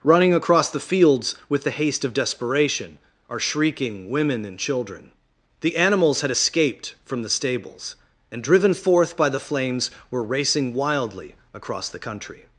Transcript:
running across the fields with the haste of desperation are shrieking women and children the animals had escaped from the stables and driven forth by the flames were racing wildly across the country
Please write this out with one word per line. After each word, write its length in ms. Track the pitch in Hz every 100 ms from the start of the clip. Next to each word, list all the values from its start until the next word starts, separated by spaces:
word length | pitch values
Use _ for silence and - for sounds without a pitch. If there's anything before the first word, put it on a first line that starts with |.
running 300 | 143 170 180
across 380 | 175 - 165 143
the 80 | 143
fields 560 | - 190 165 131 104 - _
with 160 | 143
the 60 | 143
haste 340 | 135 151 139
of 80 | 135
desperation 840 | 113 123 - 120 139 147 - - 71 _ _ _
are 100 | 120
shrieking 680 | - 151 156 - 127 101 95
women 360 | 139 151 120
and 120 | 104 92
children 540 | - 127 104 82 - _ _ _ _ _
the 160 | 160 165
animals 440 | 185 202 165 135
had 100 | 139
escaped 680 | 123 - 165 147 - - -
from 180 | - 127
the 60 | 113
stables 680 | - 135 123 - - - - _ _ _
and 100 | 113
driven 320 | 120 180 196
forth 440 | 175 185 175 165 -
by 100 | 147
the 120 | 131
flames 500 | - 143 131 123 - - -
were 140 | 127
racing 500 | 110 131 139 156 131
wildly 600 | 120 143 147 117 95 73 - _
across 360 | 101 - 98 -
the 100 | -
country 460 | 123 104 - - _